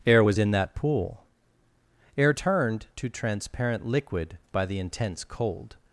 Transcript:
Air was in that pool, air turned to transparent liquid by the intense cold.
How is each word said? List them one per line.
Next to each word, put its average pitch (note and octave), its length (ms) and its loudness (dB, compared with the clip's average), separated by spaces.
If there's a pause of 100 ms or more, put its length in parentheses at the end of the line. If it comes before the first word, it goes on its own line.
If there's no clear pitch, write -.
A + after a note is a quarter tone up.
Air A#2 180 8
was G#2 180 4
in G#2 140 2
that G2 240 0
pool, C#3+ 500 -4 (920)
air D3 160 4
turned C#3+ 560 0 (100)
to C3 120 -6
transparent A#2 760 -4
liquid G2+ 520 -2 (140)
by F#2+ 140 0
the G2 120 -4
intense F#2 460 -6
cold. - 520 -6 (160)